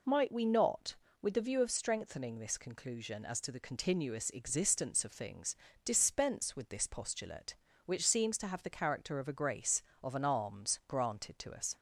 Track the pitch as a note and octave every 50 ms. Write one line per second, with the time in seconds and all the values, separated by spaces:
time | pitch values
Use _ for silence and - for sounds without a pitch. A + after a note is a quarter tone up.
0 | _ B3+ C#4 D4 C4+ - G#3+ A#3+ A3+ A3 A3+ A3+ F#3+ - - - _ - - -
1 | _ _ _ _ - G#3 G3 A#3 G#3+ B3+ C4 C4 B3 A#3 - - - - A3 A3
2 | - - - C#3+ B2+ A#2+ A2+ A2 A2 G#2+ - - - B2+ A#2 - - C3 A#2+ A#2
3 | A2+ - A2 G#2+ G#2+ - A#2 - - - B2 B2+ - - C3 - - F#3+ F#3 F3+
4 | D3+ B2+ A2 A2 - - - A#2+ - - - D3+ G3 - - - C#3+ - - -
5 | - G#2 - - A2+ G#2 F#2+ F2 - - - _ - - - _ _ - A#3 -
6 | - - - - C#4 C#4 A3 - - - - C#3 A#2 _ G2 - - - - -
7 | - - - - - F2 E2 - - - - _ _ _ _ _ _ - F#3 -
8 | - - - A#3 A3 A3 A3 - - F#3+ F#3 F3 - E3+ - - F3+ D3+ C#3 -
9 | - - D#3 C#3 C3 D3+ C#3 - D3 C#3 A2 - - - - - - _ _ _
10 | - C3 B2 C3+ C#3 C#3+ C#3 A#2 G#2 G2+ G2 G2+ G#2 - - - _ - - C3
11 | B2 A#2 G#2+ G#2 - - - _ - - - - - - - _